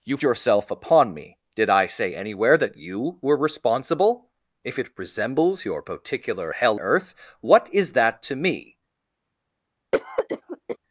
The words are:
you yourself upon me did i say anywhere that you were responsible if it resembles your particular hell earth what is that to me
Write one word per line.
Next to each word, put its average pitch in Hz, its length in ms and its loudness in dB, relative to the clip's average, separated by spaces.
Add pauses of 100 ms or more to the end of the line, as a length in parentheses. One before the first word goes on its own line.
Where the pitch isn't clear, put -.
you 135 200 -4
yourself 117 480 2
upon 127 420 4
me 73 240 -16 (180)
did 107 140 2
i 95 160 4
say 90 300 -4
anywhere 107 420 2
that 127 200 -2
you 104 440 -8
were 143 160 2
responsible 151 920 -2 (340)
if 123 140 -6
it - 180 -8
resembles 131 720 -2
your 80 160 -6
particular 90 680 -6
hell 110 300 0
earth 135 380 -2 (260)
what 202 320 4
is 185 200 0
that 113 300 0
to 135 140 -6
me 135 420 -4 (2000)